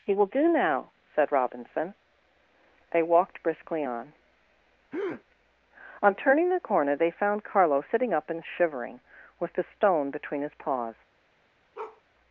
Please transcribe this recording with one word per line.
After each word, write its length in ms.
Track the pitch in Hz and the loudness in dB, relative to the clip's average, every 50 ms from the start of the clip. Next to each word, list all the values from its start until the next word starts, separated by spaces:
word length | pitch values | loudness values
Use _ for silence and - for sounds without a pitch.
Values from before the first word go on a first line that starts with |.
| _ | _
"He 120 | - 196 | 0 2
will 120 | 196 208 | 2 2
do 220 | 196 - 269 302 | 2 2 2 2
now," 440 | 339 339 277 202 165 139 127 123 - _ _ _ _ _ | 4 4 2 2 2 0 -2 -4 -8 _ _ _ _ _
said 160 | - 143 - | 0 2 2
Robinson. 640 | 147 135 127 127 - 123 120 - - 151 156 185 208 _ _ _ _ _ _ _ _ _ _ _ _ _ _ _ _ _ _ _ | 2 0 0 0 -4 -10 -16 -8 -6 -6 -6 -6 -8 _ _ _ _ _ _ _ _ _ _ _ _ _ _ _ _ _ _ _
They 120 | - 170 160 | -2 -2 2
walked 400 | 170 170 170 190 - _ - - | 4 4 4 4 2 _ -6 -4
briskly 400 | 170 160 - - - 170 160 | -4 -4 -4 -8 -6 -6 -4
on. 320 | 147 131 120 117 120 151 - _ _ _ _ _ _ _ _ _ _ _ _ _ _ _ - 339 415 359 - 226 _ _ _ _ _ _ _ _ _ _ _ - - - - - | -4 -4 -6 -8 -10 -12 -20 _ _ _ _ _ _ _ _ _ _ _ _ _ _ _ -8 -6 -6 -6 -8 -10 _ _ _ _ _ _ _ _ _ _ _ -20 -20 -20 -8 2
On 120 | - 202 196 | 2 2 2
turning 360 | - - 285 269 311 349 359 | 4 2 2 4 4 4 2
the 100 | 370 349 | 0 -2
corner 340 | - - 214 170 143 143 147 | -2 0 0 2 2 2 2
they 160 | 143 165 170 | 2 0 -2
found 320 | - - 208 202 208 214 | 0 -2 -2 -2 -2 -4
Carlo 400 | _ - - 202 180 156 143 139 - - | _ -2 2 4 4 4 4 0 0 -2
sitting 200 | - 226 254 233 | -2 -2 0 0
up 180 | 180 151 - - | -2 -2 -2 -4
and 140 | 165 165 165 | -10 -10 -10
shivering, 540 | - - - 175 165 147 127 117 - 117 123 _ _ - - - - _ _ | -12 -2 0 0 0 0 -8 -10 -10 -12 -18 _ _ -20 -20 -20 -20 _ _
with 140 | 175 170 | -10 -6
the 120 | _ - 175 - - | _ -6 -6 -6 -2
stone 340 | _ 220 202 180 156 139 139 | _ 2 4 4 2 0 -2
between 320 | 135 147 - - 156 143 | -6 -8 -8 -6 -6 -6
his 120 | 143 147 _ | -6 -6 _
paws. 400 | _ - 156 139 127 117 113 110 _ _ _ _ _ _ _ _ _ _ _ _ _ _ _ _ 415 440 440 - _ _ _ _ _ _ _ | _ -4 -4 -2 -2 -4 -6 -8 _ _ _ _ _ _ _ _ _ _ _ _ _ _ _ _ -14 -14 -14 -14 _ _ _ _ _ _ _